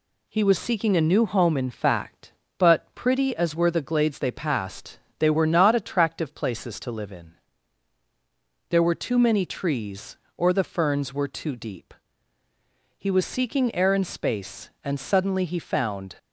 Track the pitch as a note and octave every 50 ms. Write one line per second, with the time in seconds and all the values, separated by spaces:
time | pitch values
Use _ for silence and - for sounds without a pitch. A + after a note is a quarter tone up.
0 | _ _ _ _ _ _ _ G#3+ G#3 G3 F#3+ - - - A#3+ G3+ - G#3+ F#3+ E3+
1 | D#3 D#3 F3+ G#3+ A#3 F#3+ - G3+ F3 E3+ D#3+ C#3 C3 B2+ - - - C#3+ A#2+ G#2
2 | - - _ _ - - _ _ _ _ _ _ F#3 E3+ E3 - _ _ _ -
3 | - B3 C4 C4 C4+ C4+ - - F3 D#3+ D3 E3 E3+ E3+ D#3 E3+ C#3 - E3 D3+
4 | D3+ D#3 C#3 - C#3+ B2+ A#2+ - - D#3 C#3 A2+ F#2+ F#2 - - - - - -
5 | _ _ _ _ D#3 D#3 D3+ D#3+ D#3+ D#3+ D#3+ E3+ F#3 G#3+ A#3 A3+ G3 - - F#3
6 | E3 D#3+ _ - D#3+ - _ - - C3+ A#2 - - B2 G#2+ - - B2 A#2 G#2+
7 | G#2 G2 G2 F2 E2+ E2 E2 _ _ _ _ _ _ _ _ _ _ _ _ _
8 | _ _ _ _ _ _ _ _ _ _ _ _ _ _ - E3+ E3+ E3+ E3 E3+
9 | - - B3 B3 A#3+ A#3 A3 G#3 F3+ - - - - F3 C#3+ A#2+ G#2+ G2+ G2 G2+
10 | - - - _ _ _ _ - E3+ F3+ F3+ G3 F3 - - - D#3+ D3 C#3+ C#3+
11 | C#3 - C3 C#3+ C#3+ C#3 - - - D#3+ C3 A#2 - A2+ F#2+ E2 _ _ - _
12 | _ _ _ _ _ _ _ _ _ _ _ _ _ _ _ _ _ _ _ _
13 | - G3 F#3 F#3 F3 - - - B3+ A3+ - C#4 B3+ A#3+ - F3 F#3 F#3+ G3 G3
14 | F#3+ - - - - C#3 A2+ G2+ F#2+ - - - - - _ _ _ C#3+ C#3+ C#3
15 | - - - F#3+ F3+ G3 F#3+ F#3+ F#3 D3+ F3 E3+ - - - D3+ B2 A2 G2+ G2
16 | F#2+ F#2+ - - _ _